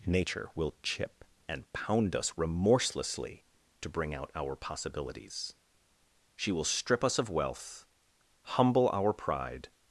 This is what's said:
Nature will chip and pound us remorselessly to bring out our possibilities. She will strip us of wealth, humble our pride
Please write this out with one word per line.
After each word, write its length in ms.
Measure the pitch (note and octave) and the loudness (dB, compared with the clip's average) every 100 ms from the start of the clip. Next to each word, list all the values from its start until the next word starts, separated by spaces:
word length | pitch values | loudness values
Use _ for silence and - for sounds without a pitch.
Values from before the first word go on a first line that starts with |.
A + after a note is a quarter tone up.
Nature 440 | F2 F#2 F2+ - G#2 | 2 2 2 -4 -8
will 180 | - D2+ - | -2 -4 -2
chip 420 | - - - _ - _ - | -6 -4 -6 _ -20 _ -10
and 240 | C#2+ - | -10 -8
pound 420 | - - A2 G2+ | -8 0 2 2
us 180 | B1+ - | 0 -2
remorselessly 1080 | - E2 E2+ G2 C3 - - - - - - _ _ _ _ | -2 -2 2 6 6 4 -2 -6 -6 -8 -10 _ _ _ _
to 80 | E2 | -6
bring 260 | D#2+ D#2 | -4 -2
out 160 | C#2+ C2+ | -4 -6
our 220 | - C#2 | -6 -6
possibilities. 1000 | C2+ - D#2 D2+ D2 C2 A#1+ G1+ - - - _ _ _ _ _ _ _ | -6 -8 -6 -6 -6 -8 -10 -12 -10 -10 -12 _ _ _ _ _ _ _
She 160 | - - | -6 -2
will 120 | E2+ | 0
strip 400 | D2+ - - B2 | 0 -2 2 2
us 160 | C3 - | 2 0
of 100 | A2+ | 0
wealth, 560 | D#2+ C#2 B1 - - - _ _ _ _ _ | 0 0 -4 -12 -16 -20 _ _ _ _ _
humble 460 | - - B2+ B2+ B2+ | -4 4 6 6 4
our 220 | G2 G2+ | 4 2
pride 580 | G#2 - C#2 B1+ B1+ - _ _ | 2 -2 -2 -4 -10 -14 _ _